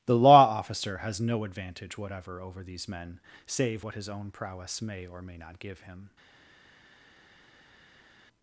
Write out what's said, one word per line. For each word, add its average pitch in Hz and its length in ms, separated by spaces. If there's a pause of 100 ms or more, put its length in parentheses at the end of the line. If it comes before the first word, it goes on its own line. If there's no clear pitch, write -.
The 123 80
law 135 320
officer 107 500
has 107 240
no 117 220
advantage 92 540
whatever 95 440
over 92 220
these 90 240
men 87 320 (260)
save 113 400
what 104 120
his 104 140
own 101 220
prowess 92 500
may 98 260
or 90 140
may 90 160
not 82 220
give 98 220
him. 92 300 (2250)